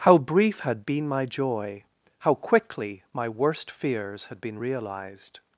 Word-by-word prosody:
How 180 -1 +11
brief 190 +9 +3
had 120 -7 -2
been 145 +6 -1
my 135 -2 0
joy; 110 -6 -3 0.4
how - - +5
quickly 100 -3 +1
my 120 -2 -2
worst 145 +8 0
fears 105 -7 -4
had - - -14
been 110 -3 -7
realized. 100 -5 -7
120 Hz, 150 wpm, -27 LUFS, 105-140 Hz, 0.4 s, How